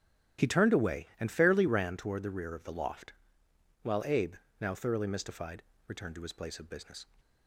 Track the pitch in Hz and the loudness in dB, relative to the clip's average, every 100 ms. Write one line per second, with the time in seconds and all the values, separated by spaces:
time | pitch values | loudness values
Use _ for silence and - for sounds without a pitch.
0 | _ _ _ - 135 165 220 196 107 71 | _ _ _ 0 2 6 6 6 4 0
1 | - - 113 - 170 196 180 110 90 92 | -8 -6 -4 4 6 6 4 2 0 -4
2 | 107 98 101 95 82 82 - 85 69 - | -4 -4 -4 -4 -6 -8 -8 -4 -4 -4
3 | - - _ _ _ _ _ _ 120 104 | -16 -20 _ _ _ _ _ _ -2 -2
4 | - 143 87 - _ _ 104 95 123 113 | 2 2 0 -6 _ _ -6 -2 -2 0
5 | 104 98 - - 82 85 _ _ - - | 0 -2 -6 -8 -10 -10 _ _ -14 -10
6 | 87 80 82 - 82 - 78 73 - - | -10 -8 -10 -8 -10 -10 -12 -14 -14 -18
7 | - _ _ _ | -18 _ _ _